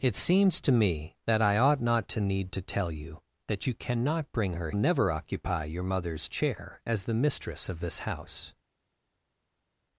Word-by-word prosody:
It 125 -6 +1
seems 190 - +6
to - - +3
me 90 -9 +1
that 110 -1 +3
I 105 0 +4
ought 140 +3 +4
not 120 -2 +1
to 110 - 0
need 95 -2 -2
to 95 - -2
tell 95 -1 -2
you 80 0 -10 0.2
that 105 +2 -3
you 125 - 0
cannot 140 +7 -2
bring 100 -6 -1
her 85 -2 -5
never 105 - +2
occupy 80 +1 -4
your 85 +4 -6
mother's 90 -4 -2
chair - - -3
as 115 -4 +1
the 115 - -3
mistress 130 -1 +1
of 85 -2 -6
this 85 - +2
house." - - -5
100 Hz, 175 wpm, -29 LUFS, 85-120 Hz, 0.2 s, seems